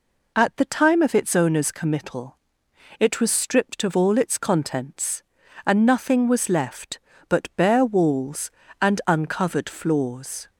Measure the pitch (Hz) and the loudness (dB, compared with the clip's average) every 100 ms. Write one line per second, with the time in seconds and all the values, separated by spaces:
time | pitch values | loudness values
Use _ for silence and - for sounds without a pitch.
0 | _ _ _ - 226 - 269 - 311 339 | _ _ _ 0 0 0 -4 2 4 4
1 | 320 - - 180 165 156 143 - 160 151 | 2 0 2 2 2 2 -2 -4 -2 -2
2 | - 127 127 _ _ _ _ _ - - | -6 -12 -12 _ _ _ _ _ -20 -2
3 | 220 - 226 - - - - - 202 180 | 0 2 0 0 0 0 0 -6 -2 2
4 | 190 220 - - - 175 143 131 135 - | 2 2 0 -4 0 0 0 -8 -8 -8
5 | - - _ _ _ - - 202 226 254 | -8 -8 _ _ _ -6 0 2 4 2
6 | - 254 240 247 - 170 127 - - - | 0 0 2 0 0 -2 -2 -10 -16 -18
7 | _ _ _ 175 - - 180 240 254 202 | _ _ _ -2 -2 0 2 2 2 2
8 | 160 135 131 151 - _ - - 196 202 | 2 0 -4 -10 -12 _ -20 -2 0 0
9 | - 160 151 - 180 147 - - 165 151 | 0 0 -2 -4 -2 -2 -6 -6 0 0
10 | 127 123 135 - - | 0 -6 -12 -14 -14